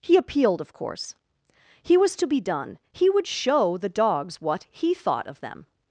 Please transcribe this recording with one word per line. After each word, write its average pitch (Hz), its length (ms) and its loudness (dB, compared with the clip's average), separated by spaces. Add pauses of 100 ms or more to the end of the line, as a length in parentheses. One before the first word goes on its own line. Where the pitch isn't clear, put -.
He 349 160 4
appealed, 240 440 0
of 147 120 -14
course. - 420 -12 (680)
He 349 140 4
was 381 200 4
to 339 100 -2
be 262 140 0
done; 147 360 -6 (140)
he 370 180 2
would 392 180 2
show 233 500 0
the 190 120 -6
dogs 180 520 -2
what 156 300 -4
he 330 220 -2
thought 143 340 -4
of - 120 -16
them. - 260 -14 (240)